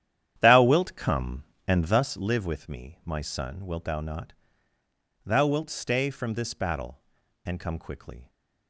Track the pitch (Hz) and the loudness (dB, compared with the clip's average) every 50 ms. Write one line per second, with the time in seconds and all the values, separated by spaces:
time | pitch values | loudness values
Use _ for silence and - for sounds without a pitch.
0 | _ _ _ _ _ _ _ - - 113 123 127 123 123 139 175 185 - - - | _ _ _ _ _ _ _ 4 8 10 10 10 8 8 6 4 2 -2 -8 -6
1 | - - 78 65 64 62 64 69 - _ _ _ _ - 92 90 80 82 104 120 | -2 -2 0 0 -2 -4 -6 -8 -12 _ _ _ _ 2 2 2 4 4 2 2
2 | 139 - - - 95 104 120 117 95 87 78 69 - - 73 60 62 71 85 _ | 2 0 -6 -6 -2 -2 -2 -2 0 -2 -4 -6 -6 -12 -10 -10 -12 -16 -18 _
3 | _ 85 80 76 73 - - - 69 64 67 92 98 92 85 82 - 85 78 76 | _ -6 -6 -6 -6 -6 -6 -8 -8 -8 -8 -10 -8 -8 -8 -6 -4 -4 -4 -4
4 | 78 78 78 82 113 - - _ _ _ _ _ _ _ _ _ _ _ _ _ | -4 -6 -6 -8 -10 -12 -20 _ _ _ _ _ _ _ _ _ _ _ _ _
5 | _ _ _ _ _ 98 107 127 147 147 143 151 160 - - - - - 123 127 | _ _ _ _ _ 0 0 2 2 2 0 -2 -4 -6 -12 -10 -4 -2 -2 0
6 | 135 143 135 - 135 117 110 101 92 - - _ 101 87 82 69 64 62 64 _ | 0 -2 -4 -6 -6 -4 -4 -4 -4 -6 -6 _ -2 -2 -2 -4 -6 -10 -12 _
7 | _ _ _ _ _ _ _ _ _ 87 90 87 - 85 80 78 - - 71 - | _ _ _ _ _ _ _ _ _ -6 -6 -4 -4 -6 -6 -6 -8 -10 -12 -12
8 | - - 60 62 65 _ _ _ _ _ _ _ _ | -12 -16 -16 -16 -18 _ _ _ _ _ _ _ _